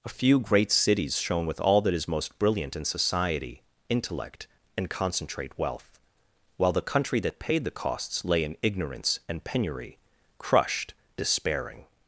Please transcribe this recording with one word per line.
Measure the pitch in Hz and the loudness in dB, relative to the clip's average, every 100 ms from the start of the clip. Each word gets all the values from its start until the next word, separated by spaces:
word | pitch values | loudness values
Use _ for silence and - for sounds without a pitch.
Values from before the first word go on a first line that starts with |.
A | - | -12
few | - 127 139 | 0 4 4
great | 107 104 104 | 6 4 4
cities | - - 104 71 - | 2 4 2 2 -4
shone | - 85 | -2 -2
with | 82 78 | 0 0
all | 95 101 | 4 6
that | 101 | 6
is | 85 78 | 0 0
most | 80 - _ | -2 -4 _
brilliant | 104 104 71 | 2 2 -4
in | 82 | -6
society, | 76 87 - 90 90 76 64 60 _ _ _ | -6 -2 -2 0 0 -2 -4 -12 _ _ _
intellect, | 120 - 78 55 - - _ _ | -2 -2 -6 -8 -12 -20 _ _
and | - 92 | -6 -6
concentrate | - 92 - 78 - 67 - | -2 -2 -2 -6 -8 -8 -4
wealth; | 76 62 - _ _ _ _ _ _ - | -4 -4 -14 _ _ _ _ _ _ 2
while | 92 | 4
the | 87 | 4
country | - 139 139 120 | 0 0 2 -2
that | 87 - | -2 -4
paid | - 160 | -2 -2
the | 110 | -2
costs | - - - - - | -4 -4 -4 -6 -6
lay | 87 85 | 0 2
in | 76 - | 0 -2
ignorance | 110 95 76 60 - - - | -2 -2 -4 -4 -4 -4 -6
and | 85 | -8
penury, | - 131 90 65 110 - _ _ _ _ | -4 -2 -2 -4 -10 -16 _ _ _ _
crushed | - 110 - - - _ _ - | 4 4 4 -6 -8 _ _ -6
despairing. | - - - 71 60 55 - _ | -2 -2 -2 -2 -6 -12 -20 _